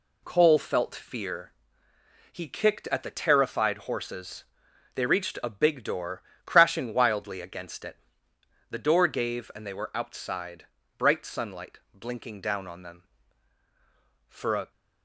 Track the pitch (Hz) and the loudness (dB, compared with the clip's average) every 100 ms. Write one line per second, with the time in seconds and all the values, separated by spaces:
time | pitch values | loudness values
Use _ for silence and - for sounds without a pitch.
0 | _ _ - 175 170 156 - 131 - - | _ _ -2 6 8 6 4 0 0 -8
1 | - 123 95 87 90 _ _ _ _ _ | -10 -6 -6 -6 -10 _ _ _ _ _
2 | _ _ _ - 147 - 214 208 - 131 | _ _ _ -10 -10 2 2 2 -4 -4
3 | - - - 143 131 - 107 104 - 113 | -4 -4 4 4 4 2 0 0 -4 -6
4 | - 92 92 - _ _ _ _ _ - | -6 -10 -10 -16 _ _ _ _ _ -4
5 | 123 185 180 - 117 104 156 147 107 92 | 0 0 0 -6 -8 2 2 2 -6 -6
6 | 87 92 _ _ - 175 165 - 123 107 | -6 -8 _ _ 4 6 6 4 -2 2
7 | 120 107 104 95 92 92 92 - 87 - | 2 2 -4 -10 -8 -10 -10 -10 -12 -14
8 | _ _ _ _ _ _ _ 113 143 170 | _ _ _ _ _ _ _ -4 2 4
9 | 170 135 120 120 - - 104 98 107 113 | 4 0 -4 -4 -8 -12 -10 -8 -6 -6
10 | 120 - - 92 87 85 - _ _ _ | -6 -10 -8 -6 -6 -14 -20 _ _ _
11 | 127 160 - - 110 90 87 - _ 101 | 2 2 -4 -8 -6 -8 -12 -16 _ -12
12 | 117 120 120 104 104 101 95 87 90 87 | -8 -8 -10 -8 -4 -4 -4 -12 -14 -16
13 | _ _ _ _ _ _ _ _ _ _ | _ _ _ _ _ _ _ _ _ _
14 | _ _ _ - 120 104 95 _ _ _ | _ _ _ -6 -2 -2 -4 _ _ _